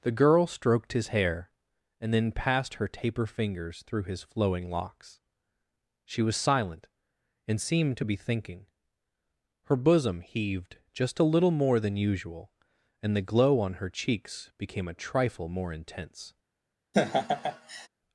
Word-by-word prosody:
The 120 - 0
girl 150 +8 +7
stroked 115 -8 +1
his 115 -3 -1
hair 90 -5 0 0.5
and 110 0 -3
then 110 0 +3
passed 130 +2 0
her 105 - -2
taper 115 +3 -3
fingers 95 -7 -5
through 110 -3 -3
his 95 -1 -8
flowing 90 -5 -2
locks. 85 +1 -8 0.8
She 115 - -2
was 110 -1 +2
silent 120 - +1 0.6
and 110 0 -1
seemed 160 -7 +1
to - - -3
be 105 -1 -1
thinking. 100 -3 -6 0.9
Her 140 - +2
bosom 125 - +4
heaved 95 -2 -5 0.2
just 125 +3 -2
a 165 -2 +6
little 170 +3 +5
more 135 -7 +4
than 105 -2 -2
usual, 95 -3 -3 0.5
and 105 0 0
the 100 - +2
glow 125 +7 +5
on 95 -3 -2
her 95 0 -7
cheeks - - -4
became 95 -3 -6
a 85 - -9
trifle 110 -6 -2
more 90 -1 -5
intense. 80 +2 -12
110 Hz, 140 wpm, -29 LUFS, 95-125 Hz, 0.9 s, girl